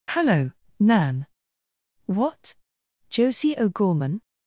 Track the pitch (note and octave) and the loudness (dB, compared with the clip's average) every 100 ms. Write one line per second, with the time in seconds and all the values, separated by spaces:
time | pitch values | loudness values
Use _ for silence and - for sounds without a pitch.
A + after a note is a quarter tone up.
0 | - E4+ D#4 E3 C3 _ _ _ G#3 A3+ | -4 -2 2 2 0 _ _ _ 4 4
1 | C#3+ C3 C#3+ _ _ _ _ _ _ _ | 2 -4 -8 _ _ _ _ _ _ _
2 | - F#3+ C#4+ - - - _ _ _ _ | -6 -2 -4 -6 -20 -20 _ _ _ _
3 | _ - B3 A#3+ D4+ D4+ G#3 - G3 D#3+ | _ 0 0 2 -2 0 -4 0 0 0
4 | C3+ G3+ _ _ | -2 -6 _ _